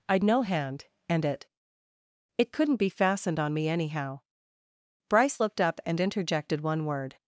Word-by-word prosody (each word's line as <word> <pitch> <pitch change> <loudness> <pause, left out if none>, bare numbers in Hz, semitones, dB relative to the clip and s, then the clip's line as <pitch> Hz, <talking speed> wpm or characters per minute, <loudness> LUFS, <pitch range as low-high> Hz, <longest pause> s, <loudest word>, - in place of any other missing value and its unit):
I'd 190 0 +4
no 225 +5 +5
hand 150 - -3 0.2
and 165 -2 +2
it 140 -2 -3 0.9
it 240 0 +2
couldn't 300 -3 +2
be 200 -3 +2
fastened 190 -2 +1
on 150 -1 0
me, 155 +1 0
anyhow." 150 -4 -3 0.9
Bryce 240 +3 +4
looked 215 -2 0
up 165 -3 +2
and 165 +1 -1
interjected 165 -6 -1
one 155 0 -1
word. 135 -2 -5
165 Hz, 155 wpm, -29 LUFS, 150-200 Hz, 0.9 s, no